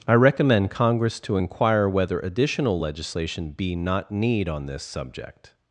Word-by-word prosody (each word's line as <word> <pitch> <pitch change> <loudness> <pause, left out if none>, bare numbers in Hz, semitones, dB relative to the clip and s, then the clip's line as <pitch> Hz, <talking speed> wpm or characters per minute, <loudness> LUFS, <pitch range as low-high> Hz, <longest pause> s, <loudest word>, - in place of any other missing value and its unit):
I 115 - +5
recommend 120 - +5
Congress 115 0 +1
to 100 - -2
inquire 105 +2 +2
whether 95 -2 0
additional 120 - 0
legislation 80 +1 -5
be 90 +4 -4
not 90 +4 -3
need 105 -1 0
on 75 -4 -6
this 70 0 -9
subject. 65 - -12
95 Hz, 145 wpm, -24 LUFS, 85-115 Hz, -, I